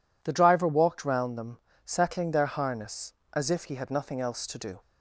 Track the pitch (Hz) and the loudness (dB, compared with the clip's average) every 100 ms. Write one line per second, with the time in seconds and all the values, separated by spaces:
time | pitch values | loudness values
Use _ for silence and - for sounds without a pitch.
0 | _ _ - 151 175 180 175 147 170 - | _ _ -6 6 6 6 4 4 4 2
1 | 143 127 123 117 113 120 _ _ - - | -2 -2 -2 -6 -10 -14 _ _ -8 0
2 | 175 - 170 151 143 - 139 117 104 - | 0 0 0 2 0 0 -4 -4 -10 -12
3 | - _ _ 147 139 175 - 135 131 139 | -14 _ _ -4 0 -2 -4 -8 -4 -4
4 | - 131 123 117 - 123 110 92 _ _ | -4 -4 -4 -6 -10 -8 -10 -12 _ _